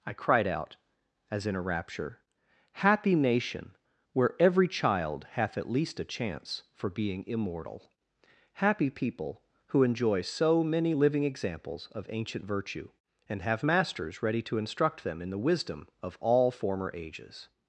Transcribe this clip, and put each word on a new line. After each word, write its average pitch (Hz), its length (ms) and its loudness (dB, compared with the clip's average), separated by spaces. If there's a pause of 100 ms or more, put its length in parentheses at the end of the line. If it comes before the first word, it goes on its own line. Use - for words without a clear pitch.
I 104 80 -8
cried 113 340 2
out, 80 300 -4 (520)
as 104 160 -4
in 101 100 0
a 92 60 -2
rapture, 87 600 -4 (520)
"Happy 202 420 4
nation, 120 600 2 (380)
where 127 260 4
every 180 280 6
child 85 640 0
hath 107 280 -2
at - 100 -6
least 147 300 -2
a 85 60 -4
chance - 580 -8 (100)
for - 160 -4
being 98 380 -4
immortal! 87 600 -6 (640)
Happy 196 360 2
people, 80 540 -6 (240)
who 139 160 4
enjoy 113 380 4
so 160 420 2
many 160 320 2
living 143 300 4
examples 85 680 -6
of 101 160 -8
ancient 110 380 -6
virtue, 98 440 -6 (380)
and 98 140 -4
have 110 200 0
masters 151 600 0
ready 113 200 0
to 113 160 -4
instruct 127 460 -2
them 82 180 -6
in 90 80 -6
the 95 80 -4
wisdom 104 500 -4 (140)
of 92 200 -10
all 123 280 4
former 95 440 -4
ages! - 560 -14 (180)